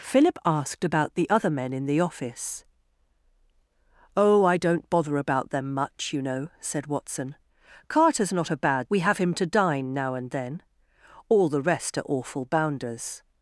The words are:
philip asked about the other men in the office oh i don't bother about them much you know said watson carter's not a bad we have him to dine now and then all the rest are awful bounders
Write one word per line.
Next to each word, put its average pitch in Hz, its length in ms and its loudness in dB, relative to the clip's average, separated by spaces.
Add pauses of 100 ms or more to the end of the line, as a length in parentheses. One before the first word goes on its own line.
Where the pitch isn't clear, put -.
philip 302 440 4
asked 156 380 -2
about - 320 0
the - 140 0
other 214 200 2
men 131 240 -2
in 135 120 -4
the 147 160 2
office - 640 -8 (1500)
oh 208 260 6
i 180 140 4
don't 170 320 0
bother 151 280 0
about 139 340 0
them 139 220 -4
much - 380 -4
you 143 100 -2
know 135 280 -4 (100)
said - 280 -6
watson 143 480 -6 (520)
carter's 294 460 2
not 170 180 0
a 151 60 0
bad 135 320 0
we 202 100 2
have 196 200 0
him 180 160 2
to 190 100 -2
dine 156 480 0
now 131 220 -2
and 127 160 -8
then 135 320 -8 (640)
all 196 200 4
the 143 120 0
rest 151 360 -2
are - 80 -4
awful 131 400 -4
bounders 135 800 -4 (180)